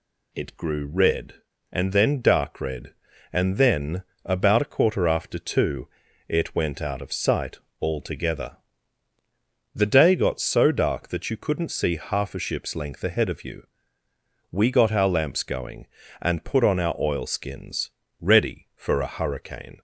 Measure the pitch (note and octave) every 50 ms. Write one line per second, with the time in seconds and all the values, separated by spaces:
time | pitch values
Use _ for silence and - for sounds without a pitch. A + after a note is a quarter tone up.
0 | _ _ _ _ _ _ _ D#2+ D2+ - _ - E2 D#2+ D2+ D2+ C#2+ C#2+ D#2 F#2
1 | F#2+ E2 C2 B1+ A#1+ - - - _ _ _ _ _ _ - F2+ F#2 F#2+ F#2+ G2+
2 | G#2+ C3+ D3 C3 A2+ A2+ F#2 D#2 D2 - _ - C#2+ C2+ C2 B1 A#1 - _ _
3 | _ _ _ - _ _ - F2+ F#2+ F#2+ F#2 A2 C3+ B2+ F#2 D2 C#2+ D2 E2 F#2
4 | - _ _ _ _ - F#2 F2+ G2+ G2 G#2 A#2+ C#3+ - - - B2 A2 - G2+
5 | F2+ E2 E2 D#2+ - - - E2+ _ - - C3+ A2+ E2+ C#2+ C2 C2 _ _ _
6 | _ _ _ _ _ - - E2 D#2+ - - E2+ D#2+ D2+ C#2+ - E2 D2 C2+ C2
7 | C#2 - - - - - B2 E2+ C#2 C2 - - _ _ _ _ D#2 D#2+ D#2+ D2
8 | - - D#2+ C#2 E2+ E2 D#2+ C#2+ B1 A#1+ - _ _ _ _ _ _ _ _ _
9 | _ _ _ _ _ _ _ _ _ _ _ _ _ _ _ - G#2 G#2 B2+ C3
10 | D3+ F3+ F#3+ C#3 A2 F2+ - - - - - A#2+ B2 D3+ D3 G#2+ E2 D2 C#2 -
11 | - - - - - - A2+ - - - D3+ D#3 E3+ - - - - F2+ E2+ D#2
12 | - - G#2 G2+ G#2 - - F#2 - - E2 C#2+ - - - E2 D2 D2 C2+ -
13 | - F2+ F2 A#2 A2+ F#2+ E2 - - B1+ G#1 G1+ - _ _ _ _ _ _ _
14 | _ _ _ _ _ _ _ _ _ _ - F#2+ G#2+ B2+ B2+ C3 A#2 G#2 A2 G#2
15 | G2 G2 F2+ E2 D#2 D2 C#2 - - - C#2 C2 B1 A1+ A1 A1 A1 _ _ _
16 | - - - - - F2 F2 D#2+ _ - - C3 A#2+ G#2+ F#2+ F2+ F2 E2+ - -
17 | C#2+ D2+ C#2+ C2+ B1 - - - - C2+ C2 A1 G1+ G1+ - - - - _ _
18 | _ _ _ _ E2 F2+ A2 A2 D#2 C2 A1+ - _ _ _ _ - - D2+ C#2
19 | C#2 C2 - - D#2+ D2+ C#2 C2 _ - C2+ G#1+ G1+ - G1+ -